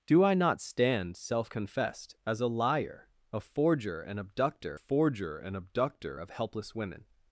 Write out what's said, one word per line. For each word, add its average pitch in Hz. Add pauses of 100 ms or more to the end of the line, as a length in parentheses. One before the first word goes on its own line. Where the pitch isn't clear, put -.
"Do 165
I 196
not 175
stand 110
self -
confessed - (100)
as 110
a 123
liar, 117 (240)
a 107
forger 127
and 101
abductor 101
forger 113
and 95
abductor 90
of 85
helpless -
women? 107 (260)